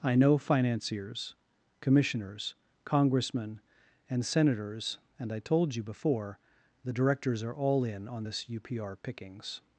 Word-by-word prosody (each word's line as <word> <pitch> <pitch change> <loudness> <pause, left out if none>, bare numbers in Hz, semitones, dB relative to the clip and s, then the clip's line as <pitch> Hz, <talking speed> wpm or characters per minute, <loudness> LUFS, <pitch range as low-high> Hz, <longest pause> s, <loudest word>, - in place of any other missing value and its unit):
I 125 -3 +3
know 140 +3 +8
financiers, 120 -8 0 0.4
commissioners, 125 -8 +2 0.3
Congressmen, 130 -6 +2 0.5
and 125 -1 -1
Senators 110 -9 +1 0.2
and 115 -4 -6
I 110 - -4
told 160 +4 +2
you 115 - -4
before 110 -2 -2 0.5
the 125 - -3
directors 130 -2 +1
are 115 +1 -5
all 140 -1 +2
in 105 -4 -5
on 115 -1 -8
this 110 +1 -5
U. 115 -1 -6
P. 120 +1 -7
R. 100 -3 -7
pickings. 95 -2 -10
120 Hz, 140 wpm, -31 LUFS, 110-135 Hz, 0.5 s, know